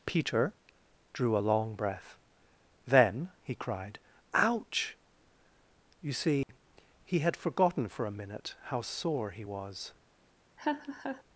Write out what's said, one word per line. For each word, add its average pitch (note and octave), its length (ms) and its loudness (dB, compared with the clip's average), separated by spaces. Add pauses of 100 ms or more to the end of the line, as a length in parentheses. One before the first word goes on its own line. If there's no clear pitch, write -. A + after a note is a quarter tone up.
Peter C#3+ 480 2 (600)
drew A#2 240 2
a G2+ 80 4
long A2 320 2
breath. G2 400 -4 (720)
Then B2 460 6 (100)
he - 100 -6
cried G2+ 460 -6 (340)
"Ouch!" - 640 0 (1040)
You C#3+ 120 -6
see, C#3 400 0 (500)
he F3 160 0
had E3 160 2
forgotten E3+ 540 2
for - 160 -6
a G#2 120 -6
minute G#2 380 -10 (120)
how B2 140 -2
sore A#2+ 500 -4
he G2+ 120 -12
was. G2+ 520 -10 (1400)